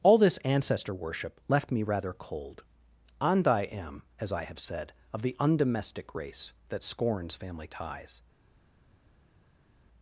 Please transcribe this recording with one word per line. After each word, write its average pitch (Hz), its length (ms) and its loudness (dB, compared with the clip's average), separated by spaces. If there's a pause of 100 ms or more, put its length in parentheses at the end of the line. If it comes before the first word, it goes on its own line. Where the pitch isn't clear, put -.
All 208 140 10
this 208 220 6
ancestor 131 560 2
worship 85 520 -6
left 139 220 2
me 113 140 0
rather 98 300 -2
cold; - 500 -10 (560)
and 170 280 4
I 113 160 4
am, 76 380 -10 (180)
as 101 120 -2
I 82 140 -2
have 80 120 -8
said, 78 360 -4 (200)
of 107 80 -6
the 127 180 -2
undomestic 139 800 0
race - 380 -8 (160)
that 104 160 -6
scorns 101 500 0
family 85 320 -10
ties. - 560 -12 (1800)